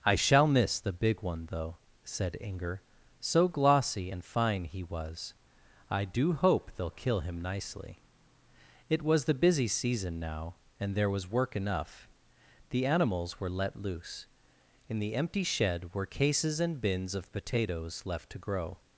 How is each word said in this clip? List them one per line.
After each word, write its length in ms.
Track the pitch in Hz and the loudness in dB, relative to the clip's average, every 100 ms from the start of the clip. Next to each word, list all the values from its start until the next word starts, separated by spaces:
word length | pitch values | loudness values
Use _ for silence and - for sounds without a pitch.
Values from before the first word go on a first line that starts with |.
"I 120 | 104 | 4
shall 320 | 101 - 139 151 | 2 6 8 8
miss 320 | 135 98 - | 6 4 0
the 140 | 101 | -4
big 280 | 87 110 110 | 0 0 2
one, 240 | 92 82 82 | -4 -6 -6
though," 260 | 82 80 82 _ _ | -6 -6 -8 _ _
said 320 | - - 92 - | -14 -4 -4 -4
Inger. 400 | 104 92 87 92 _ - - _ | -8 -6 -4 -6 _ -20 -20 _
"So 280 | - 165 180 | 0 2 2
glossy 600 | 156 139 143 - 104 90 | 4 6 6 2 -4 -6
and 160 | 90 | -8
fine 400 | - 117 117 98 | -4 0 2 0
he 220 | 82 92 | -4 -8
was. 480 | 85 85 80 82 - - _ _ - - - | -6 -6 -6 -10 -14 -16 _ _ -20 -20 -6
I 140 | 98 | -4
do 280 | 98 120 156 | -2 0 0
hope 380 | 156 185 127 - - | 4 4 4 0 -6
they'll 140 | 87 | -6
kill 280 | - 131 104 | -2 0 0
him 200 | 85 85 | -2 -4
nicely." 580 | 90 98 - - 85 87 _ _ _ _ _ - - - _ | -4 -6 -8 -12 -14 -16 _ _ _ _ _ -20 -20 -20 _
It 140 | 160 | 0
was 220 | 151 156 | 4 2
the 100 | 147 | 2
busy 320 | 135 175 160 113 | 4 4 4 0
season 500 | - 123 120 92 82 | 0 0 0 -2 -4
now, 380 | 82 78 82 - _ _ | -4 -4 -8 -10 _ _
and 160 | 101 | -2
there 160 | 98 101 | 0 0
was 160 | 98 92 | 0 -2
work 300 | 113 127 101 | -2 0 -2
enough. 520 | 98 87 - - - _ _ _ - - - | 0 -2 -4 -12 -20 _ _ _ -20 -20 -4
The 180 | 127 127 | -2 2
animals 540 | 170 139 90 87 - | 2 2 0 -4 -6
were 100 | 92 | -4
let 240 | 92 95 | -2 -4
loose; 520 | - 98 85 - - - _ _ _ _ _ _ | -4 -6 -6 -10 -16 -18 _ _ _ _ _ _
in 140 | 110 | -4
the 140 | 104 | -2
empty 280 | 113 170 202 | -2 -2 -2
shed 500 | 180 - 98 85 87 | -2 2 2 0 -4
were 140 | 101 95 | -6 -6
cases 540 | - 143 143 156 151 | 0 2 2 -2 0
and 200 | 170 147 | -2 0
bins 320 | 107 92 92 | 0 0 -2
of 200 | 95 - | -6 -6
potatoes 760 | 101 - 120 104 85 82 - 95 | -10 -4 -2 -2 -2 -6 -8 -6
left 240 | 85 - | -6 -8
to 80 | - | -10
grow. 400 | 104 98 85 90 _ | -4 -4 -4 -10 _